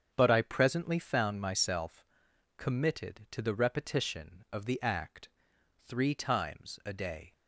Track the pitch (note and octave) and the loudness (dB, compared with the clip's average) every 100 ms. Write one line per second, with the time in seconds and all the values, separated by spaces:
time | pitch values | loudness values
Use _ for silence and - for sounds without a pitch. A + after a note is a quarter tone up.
0 | _ - B2 A#2 - - C3+ E3+ E3+ E3+ | _ 4 6 6 4 4 4 4 -2 -4
1 | - C3 G#2 G2+ G2 F#2+ - F2 E2 - | 0 0 0 0 -2 0 0 -2 -4 -10
2 | _ _ _ _ _ - - B2+ D#3 - | _ _ _ _ _ -8 -4 0 0 -2
3 | - - - - A2+ G#2 B2 - - C#3 | -10 -12 -12 -4 -2 2 2 0 -2 -2
4 | - - D#2+ F2+ - G#2+ G#2+ B2+ B2 F2+ | -2 -6 -12 -18 -10 -6 -4 -2 0 -2
5 | D2+ - - _ _ _ _ _ - B2 | -6 -16 -20 _ _ _ _ _ -8 0
6 | C#3 D3 - A#2 D#2+ - - - - G2 | 0 0 0 0 0 -10 -14 -10 -10 -6
7 | F#2 D#2+ E2+ _ | -6 -6 -12 _